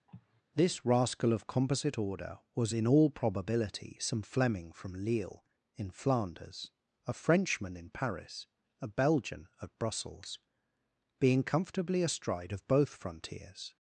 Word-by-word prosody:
This 165 -4 +2
rascal 120 -1 +4
of 105 -3 -2
composite 135 +1 0
order 100 -3 -5 0.2
was, 115 -3 0
in 115 -1 0
all 150 +4 +8
probability, 110 -3 -2
some 110 - -1
Fleming 100 -6 -1
from 95 +2 -12
Lille, 105 +1 -3 0.3
in 100 -3 -8
Flanders, 115 - -3 0.4
a - - -2
Frenchman 160 - +2
in 85 0 -15
Paris, - - -6 0.3
a - - -6
Belgian 135 +4 +1
at - - -13
Brussels, - - -5 0.8
being 130 0 +5
comfortably 180 +5 0
astride 105 - -2
of 100 -1 -8
both 140 +1 +5
frontiers. 95 +2 -11
115 Hz, 125 wpm, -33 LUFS, 100-135 Hz, 0.8 s, all